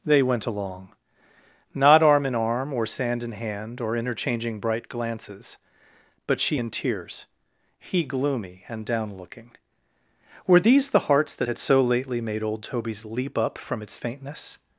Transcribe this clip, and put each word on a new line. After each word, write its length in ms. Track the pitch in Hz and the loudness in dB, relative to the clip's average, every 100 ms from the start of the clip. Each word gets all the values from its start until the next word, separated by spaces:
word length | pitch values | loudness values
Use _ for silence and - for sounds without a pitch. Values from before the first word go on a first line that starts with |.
They 180 | - 147 | 4 2
went 220 | 127 120 | 4 0
along. 440 | 120 104 98 92 95 _ _ _ _ _ _ _ _ | -2 -4 -6 -8 -16 _ _ _ _ _ _ _ _
Not 300 | 139 139 156 | 4 8 8
arm 220 | 156 147 | 8 4
in 100 | 139 | 2
arm, 380 | 123 113 120 143 | 0 0 -2 -2
or 120 | 131 | -2
sand 380 | 110 - 123 120 | -2 -2 -2 -2
in 80 | 120 | -4
hand, 480 | 104 110 104 110 123 | -6 -6 -6 -8 -6
or 160 | 113 | -2
interchanging 640 | 117 120 117 - 117 117 107 | -2 -2 -2 -2 -2 -4 -4
bright 300 | 113 113 - | -2 -2 -4
glances; 680 | 120 117 110 - 101 - - _ _ _ _ _ _ - | -6 -4 -4 -8 -12 -14 -18 _ _ _ _ _ _ -4
but 140 | 135 | -2
she 200 | - 147 | 0 -2
in 140 | 117 | -4
tears; 540 | - 135 101 85 - - _ _ _ _ _ | -4 -2 -4 -6 -12 -14 _ _ _ _ _
he 240 | - 180 | -4 -2
gloomy 600 | 139 131 143 131 95 92 - | -2 -2 0 -2 -6 -14 -10
and 160 | 113 | -10
down 320 | 110 117 107 95 | -4 -2 -4 -10
looking. 340 | 90 - 117 - _ _ _ _ _ _ _ - | -14 -16 -20 -20 _ _ _ _ _ _ _ -10
Were 140 | - 180 | 4 6
these 320 | 196 269 - | 8 6 6
the 100 | 202 | 2
hearts 340 | - 143 147 | 4 2 2
that 140 | - 120 | -2 -2
had 120 | 120 | -2
so 220 | - 135 | 4 4
lately 400 | 123 123 120 120 | 4 0 0 -4
made 220 | 113 107 | -2 -2
old 200 | 107 110 | -2 -4
Toby's 420 | 107 123 113 107 | -4 -4 -4 -6
leap 340 | 110 117 131 123 | -6 -4 -2 0
up 180 | 120 - | -2 -4
from 240 | - 117 | -8 -6
its 160 | 107 - | -6 -6
faintness? 640 | 120 127 139 151 - - _ | -6 -8 -12 -10 -12 -12 _